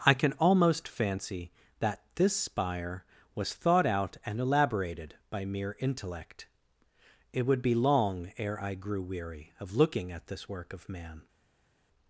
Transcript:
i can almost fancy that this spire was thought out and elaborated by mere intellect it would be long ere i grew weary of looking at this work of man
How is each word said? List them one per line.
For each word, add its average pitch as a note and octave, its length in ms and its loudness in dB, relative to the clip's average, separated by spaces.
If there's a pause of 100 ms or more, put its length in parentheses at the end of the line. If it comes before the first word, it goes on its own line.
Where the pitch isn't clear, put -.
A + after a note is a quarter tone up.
i C#3 120 6
can C#3 180 0
almost F3 540 4
fancy G2 640 -4 (280)
that G#2 220 0 (140)
this F#3+ 200 2
spire F2+ 680 -4 (300)
was G#2 180 -4
thought F3 320 4
out G2 400 0
and G#2 140 -4
elaborated A2+ 760 0 (140)
by G2 160 -4
mere G2 340 -4
intellect F#2 680 -6 (880)
it B2+ 120 0
would C3 160 2
be A#2+ 140 4
long A2 640 2
ere G#2 200 -2
i G2 140 -4
grew G2 280 -4
weary E2+ 580 -8
of G2 160 -10
looking A2 360 2
at E2+ 160 -12
this - 220 -10
work F#2 260 -10
of - 160 -14
man E2 320 -12 (880)